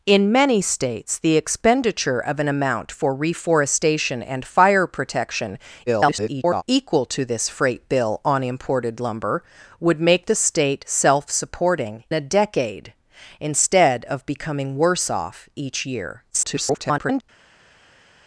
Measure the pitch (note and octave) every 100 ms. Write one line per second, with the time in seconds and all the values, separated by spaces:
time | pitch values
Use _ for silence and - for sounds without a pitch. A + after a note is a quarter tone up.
0 | - G3+ G3+ B3 C#4 A3 - - B2+ A2
1 | - - E3 D#3 - - - - A3+ -
2 | D3+ B2 - C#3+ D3 C#3+ C3+ A2+ - -
3 | D3 C3+ D#3 E3+ - D#3+ C#3 - D#3+ D#3
4 | - B2 - C3 B2+ - F#3+ G3 E3+ -
5 | C3 C3 A2 - A2+ F#2+ - - - A2
6 | C#3+ - G#2+ C#3 F3 G#2 C#3+ C4 - D3+
7 | A#2+ - B2+ A2+ - - C3+ A#2 _ C3+
8 | A2+ G#2 D3+ C3+ B2+ C3 - C3 A#2+ A2+
9 | B2 A2 G#2 D#3 _ - - - E3+ D#3
10 | E3+ F3+ - A3 - E3+ C#3+ C#3 - -
11 | D#3+ C#3 - - C#3 - F3 E3+ A2 A2
12 | _ D#3 C#3 G3 G#3 - A#2 F#2 - _
13 | _ - - - D3+ C#3+ - F#3 D#3 B2
14 | - C3+ - C#3 D#3+ C#3+ C3+ C3+ E3+ F3
15 | - G#2+ E2+ - - - C3+ - C3+ A#2+
16 | E2 - _ - - C#3+ - D3 - D3
17 | - C4+ _ _ _ _ _ _ _ _
18 | _ _